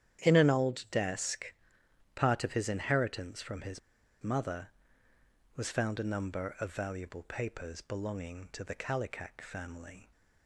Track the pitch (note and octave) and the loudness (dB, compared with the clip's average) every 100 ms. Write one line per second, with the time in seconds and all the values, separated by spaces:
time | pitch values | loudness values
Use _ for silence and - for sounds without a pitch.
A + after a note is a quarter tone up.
0 | _ - E3+ D#3+ D3+ C3 C3 B2+ - A#2 | _ 2 8 10 10 8 4 0 -2 0
1 | F#2+ F#2+ - - - _ _ _ _ _ | 0 -2 -4 -6 -10 _ _ _ _ _
2 | _ - C3 A#2 - A#2 G#2+ G2 - C#3 | _ 2 2 4 0 -2 0 -2 2 2
3 | A#2+ - F2+ F#2+ - G2 F#2 F#2 _ _ | 2 -4 -10 -10 -10 -8 -8 -12 _ _
4 | _ _ G#2+ C3 A2 F2 F#2+ _ _ _ | _ _ -2 -2 -2 -6 -10 _ _ _
5 | _ _ _ _ _ - G#2+ - A2+ G#2+ | _ _ _ _ _ -8 -4 0 0 -2
6 | G#2+ G2+ G2 F#2 F#2+ - G2+ - G2 F#2+ | -2 -2 -2 -4 -6 -6 -6 -4 -4 -6
7 | F2+ F2 - - A#2 - E2 E2 - G2+ | -8 -12 -10 -6 -6 -6 -10 -10 -8 -4
8 | G#2 G2+ E2+ F2 F#2 - F#2+ - - C3+ | -4 -4 -6 -10 -12 -12 -10 -8 -4 -2
9 | A2+ - F2 - - F#2+ F2 E2+ E2+ F#2 | -4 -8 -12 -12 -10 -8 -8 -10 -14 -16
10 | G#2 _ _ _ | -20 _ _ _